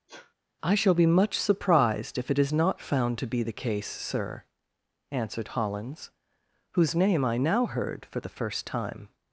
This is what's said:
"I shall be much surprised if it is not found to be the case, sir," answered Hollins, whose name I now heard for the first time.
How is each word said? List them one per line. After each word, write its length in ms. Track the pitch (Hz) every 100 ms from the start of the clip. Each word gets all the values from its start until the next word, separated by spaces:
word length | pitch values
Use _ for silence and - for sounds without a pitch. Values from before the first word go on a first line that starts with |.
| _ - - _ _ _
"I 120 | 160
shall 180 | 202 196
be 140 | 165 165
much 320 | 175 208 -
surprised 800 | - 196 - 156 120 110 - -
if 120 | -
it 80 | 135
is 140 | 139
not 300 | 151 170 -
found 360 | - 139 120 120
to 80 | 120
be 160 | 123
the 100 | 113
case, 340 | - 123 104 -
sir," 560 | - - 123 104 107 _ _ _ _ _ _ _
answered 400 | 135 110 - 107
Hollins, 600 | - 107 104 113 160 - _ _ _ _ _ _
whose 220 | - 160
name 280 | 165 196 170
I 140 | 131 117
now 280 | 143 214
heard 400 | 240 117 107 98
for 140 | - 127
the 160 | -
first 320 | - 110 - -
time. 400 | 123 104 - 104 _ _